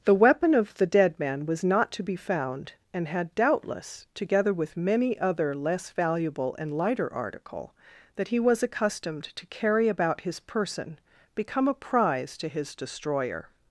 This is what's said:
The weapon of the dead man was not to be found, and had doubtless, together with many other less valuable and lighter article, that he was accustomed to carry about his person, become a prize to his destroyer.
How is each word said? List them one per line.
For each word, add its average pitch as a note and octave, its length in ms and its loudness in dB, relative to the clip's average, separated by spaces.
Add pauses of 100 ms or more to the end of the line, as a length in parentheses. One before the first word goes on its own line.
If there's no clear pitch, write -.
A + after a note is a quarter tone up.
The G3+ 100 8
weapon D4 400 6
of A3 180 2
the F#3+ 140 2
dead F#3 320 4
man C#3+ 260 -2
was E3 180 -2
not F#3+ 280 2
to - 100 -8
be F#3 140 -4
found, C#3 580 -4 (180)
and F3 160 -4
had E3+ 280 -6
doubtless, - 800 -2
together G3+ 360 2
with E3 240 -4
many A3+ 440 0
other D#3+ 340 0
less D#3 380 -4
valuable D#3+ 680 -2
and D3+ 180 -6
lighter F#3 380 -2
article, - 640 -10 (400)
that G3 140 -4
he A#3+ 100 0
was A#3 240 4
accustomed F#3+ 600 -4
to - 220 -14
carry A3 420 2
about E3+ 340 0
his - 180 -6
person, - 600 -6 (360)
become C4 320 0
a C#4 80 0
prize D3+ 600 0
to E3 100 -8
his D3 260 -6
destroyer. B2+ 760 -6 (200)